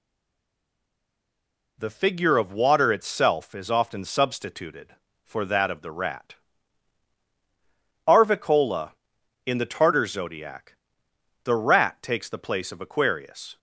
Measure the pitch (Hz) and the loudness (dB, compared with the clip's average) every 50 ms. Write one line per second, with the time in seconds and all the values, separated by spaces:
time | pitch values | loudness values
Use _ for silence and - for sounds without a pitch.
0 | _ _ _ _ _ _ _ _ _ _ _ _ _ _ _ _ _ _ _ _ | _ _ _ _ _ _ _ _ _ _ _ _ _ _ _ _ _ _ _ _
1 | _ _ _ _ _ _ _ _ _ _ _ _ _ _ _ _ 110 107 - _ | _ _ _ _ _ _ _ _ _ _ _ _ _ _ _ _ -10 -10 -6 _
2 | 190 196 190 170 175 165 147 120 104 87 98 104 120 135 151 147 139 117 107 92 | -2 -2 0 0 2 4 4 4 2 0 -2 0 2 4 4 4 4 2 2 -2
3 | - - - - 139 120 85 80 - _ - 101 92 98 117 117 117 - - 101 | -4 -10 -2 2 2 2 2 0 -8 _ -14 -12 -6 -2 0 0 0 -2 -4 -12
4 | 92 - - 143 139 131 120 - - 95 - - 92 80 73 73 71 _ - _ | -10 -6 0 0 0 0 0 -12 -12 -12 -12 -12 -14 -14 -14 -16 -20 _ -20 _
5 | _ _ _ _ _ _ - 113 101 92 101 98 98 92 87 76 80 85 78 85 | _ _ _ _ _ _ -6 -6 -4 0 0 0 0 0 -2 -8 -10 -12 -8 -6
6 | 92 82 69 - - _ - _ _ _ _ _ _ _ _ _ _ _ _ _ | -6 -6 -6 -10 -16 _ -20 _ _ _ _ _ _ _ _ _ _ _ _ _
7 | _ _ _ _ _ _ _ _ _ _ _ _ _ _ _ _ _ _ _ _ | _ _ _ _ _ _ _ _ _ _ _ _ _ _ _ _ _ _ _ _
8 | _ - 170 214 220 208 208 - - - 151 151 143 117 95 82 78 76 _ _ | _ 6 6 6 6 4 2 -4 0 2 2 2 2 2 -2 -4 -6 -8 _ _
9 | _ _ _ _ _ _ _ _ _ 127 123 120 117 - - - 156 165 165 143 | _ _ _ _ _ _ _ _ _ -6 -4 -4 -4 -6 2 4 4 4 4 2
10 | 117 95 - 104 90 82 82 78 76 73 67 65 _ _ _ _ _ _ _ _ | -2 -2 -6 -8 -8 -8 -10 -12 -12 -14 -14 -16 _ _ _ _ _ _ _ _
11 | _ _ _ _ _ _ _ _ _ 127 120 113 107 127 175 196 135 90 - _ | _ _ _ _ _ _ _ _ _ -2 0 0 4 4 4 4 4 0 -4 _
12 | - - 120 110 - - - 95 - - 110 95 90 - - 85 92 _ - 147 | -6 -6 -4 -4 -4 -10 -12 -12 -6 -4 -4 -4 -4 -8 -10 -12 -14 _ -2 0
13 | 143 120 90 76 69 - - - - - - _ | 0 0 0 -4 -8 -16 -18 -18 -18 -18 -18 _